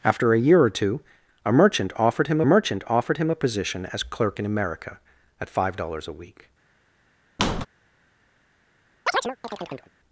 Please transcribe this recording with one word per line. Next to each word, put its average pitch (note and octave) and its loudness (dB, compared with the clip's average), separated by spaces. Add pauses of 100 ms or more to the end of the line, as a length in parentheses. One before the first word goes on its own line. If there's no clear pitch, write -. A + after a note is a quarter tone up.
After - 2
a A2+ 4
year D#3 6
or A#2 4
two, G#2+ -2 (440)
a G#2 0
merchant C3 4
offered A#2 2
him D#3 0
merchant G3 2
offered B2 0
him D#3+ -2
a D#3+ 0
position G2+ -4
as A2+ -6
clerk - -4
in G#2 -4
America, G#2 -4 (420)
at - -10
five F#2+ -2
dollars E2 -8
a E2 -12
week. - -18 (3500)